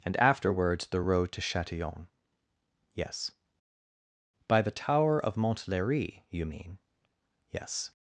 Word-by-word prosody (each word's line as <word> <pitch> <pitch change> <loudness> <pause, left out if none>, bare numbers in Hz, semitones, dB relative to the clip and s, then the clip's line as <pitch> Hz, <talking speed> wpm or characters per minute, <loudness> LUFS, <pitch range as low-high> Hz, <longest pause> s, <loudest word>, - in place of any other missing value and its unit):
"And 95 - -2
afterwards 95 -10 +4
the 90 - -1
road 90 0 +2
to - - -7
Châtillon?" 85 -1 -4 0.9
"Yes." - - -4 1.1
"By 110 -1 +6
the 105 - -2
tower 150 +5 +3
of 110 -7 -1
Montlhéry, 110 +1 -1
you 85 -2 -4
mean?" 90 +4 -12 0.7
"Yes." - - -5
95 Hz, 110 wpm, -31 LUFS, 90-115 Hz, 1.1 s, By